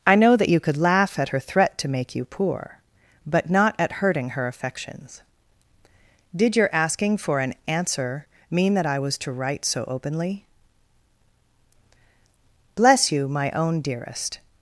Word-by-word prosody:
I 190 - +8
know 230 +4 +8
that 200 -6 +2
you 170 -1 +4
could 155 -3 -2
laugh 185 +1 +3
at 135 - -1
her 135 - -2
threat 190 +9 +1
to 155 - -3
make 130 -2 -5
you - - -5
poor; 185 +5 -5 0.5
but 165 +1 0
not 205 +3 +4
at 170 - 0
hurting 160 -10 -1
her 125 -1 -4
affections. 130 +1 -10 1.1
Did 230 +3 +2
your 210 -3 +4
asking 165 +6 +1
for 145 -7 -2
an 130 -1 -3
"answer" 145 -4 -3 0.2
mean 185 +4 +2
that 180 -4 0
I 140 -2 -1
was 140 0 -2
to 140 - -6
write 130 +2 -5
so - - 0
openly? 160 +10 -6 2.3
Bless 255 -1 +6
you, 140 -2 -1
my 140 0 -2
own 165 0 -1
dearest. 130 -4 -6
160 Hz, 155 wpm, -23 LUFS, 140-195 Hz, 2.3 s, I